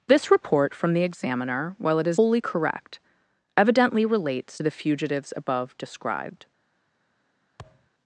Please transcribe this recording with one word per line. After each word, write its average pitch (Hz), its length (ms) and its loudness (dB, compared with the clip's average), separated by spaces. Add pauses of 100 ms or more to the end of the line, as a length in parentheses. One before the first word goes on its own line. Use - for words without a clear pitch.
This 285 240 4
report 143 420 2
from 170 200 0
the 170 100 2
Examiner, 135 720 -4
while 160 220 0
it 160 80 0
is 170 120 2
wholly 226 260 2
correct, - 580 -6 (580)
evidently 220 480 4
relates 165 580 -4
the 151 80 0
fugitives 143 680 -4
above 127 400 -6
described. - 720 -10 (1600)